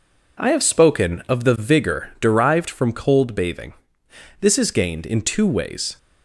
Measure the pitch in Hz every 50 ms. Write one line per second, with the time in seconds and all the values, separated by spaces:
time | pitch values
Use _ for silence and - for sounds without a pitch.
0 | _ _ _ _ _ _ _ - 220 247 330 285 - - - - 165 160 147 -
1 | 98 82 85 85 - - 127 123 117 131 123 110 107 113 156 156 117 90 78 67
2 | - - - _ - 113 110 113 120 139 156 170 170 - - - 131 117 113 -
3 | - 147 139 135 135 120 104 98 90 87 82 - 57 60 - _ _ _ _ _
4 | _ _ - - - - - _ - 208 - 277 233 - - - 98 87 82 80
5 | 80 - 110 110 - - - - 214 196 131 90 71 50 - - - - - _
6 | _ _ _ _